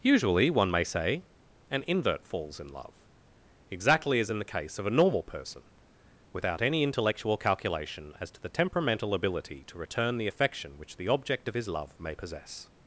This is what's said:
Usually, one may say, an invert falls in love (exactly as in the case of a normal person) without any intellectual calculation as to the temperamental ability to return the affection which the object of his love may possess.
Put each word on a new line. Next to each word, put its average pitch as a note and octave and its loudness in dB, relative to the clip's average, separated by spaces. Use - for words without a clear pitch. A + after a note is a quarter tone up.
Usually, C3+ 6
one G#2+ 4
may F2 4
say, F#2 -2
an C3+ -2
invert B2 0
falls D2+ -6
in D2 -10
love - -16
(exactly B2+ 2
as A2 0
in A2 -4
the - -8
case D#2 -6
of G2 -4
a G#2+ 0
normal D3+ 4
person) - -12
without F2 -2
any D3 2
intellectual A2 2
calculation D#2 -2
as - -8
to - -20
the - -8
temperamental C3 0
ability E2 -2
to - -16
return A#2 -2
the A2 -2
affection F2 -2
which - -16
the F#2 -4
object C3 0
of A2 -8
his A#2 -2
love D#2 -6
may D#2+ -6
possess. - -12